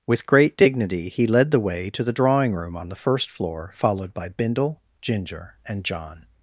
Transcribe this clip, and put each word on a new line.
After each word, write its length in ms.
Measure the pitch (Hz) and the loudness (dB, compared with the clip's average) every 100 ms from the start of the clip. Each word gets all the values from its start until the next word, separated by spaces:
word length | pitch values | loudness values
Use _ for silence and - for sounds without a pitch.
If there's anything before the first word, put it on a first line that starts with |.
| - | 0
With 180 | 151 | -2
great 320 | - 139 147 - | 4 6 6 6
dignity 520 | 190 131 98 90 87 | 4 4 -2 -4 -6
he 180 | - 113 | 0 4
led 240 | 117 147 | 4 4
the 80 | 147 | 2
way 300 | 101 87 92 | 0 -4 -6
to 120 | - | -4
the 100 | 120 | -4
drawing 400 | 113 131 139 131 | 0 2 2 0
room 220 | 90 85 | -2 -6
on 140 | 85 87 | -10 -10
the 60 | |
first 340 | 92 - 131 - | -4 -2 0 -4
floor, 420 | - 87 80 85 | -6 -8 -6 -12
followed 400 | - 117 98 92 | -2 0 0 -6
by 160 | - 87 | -10 -12
Bindle, 520 | 92 117 117 143 156 _ _ | -4 -2 0 -2 -4 _ _
Ginger 560 | - 107 87 82 85 _ - | -4 -4 -4 -10 -16 _ -10
and 180 | 101 | -8
John. 440 | 90 87 80 82 _ _ | -6 -8 -10 -16 _ _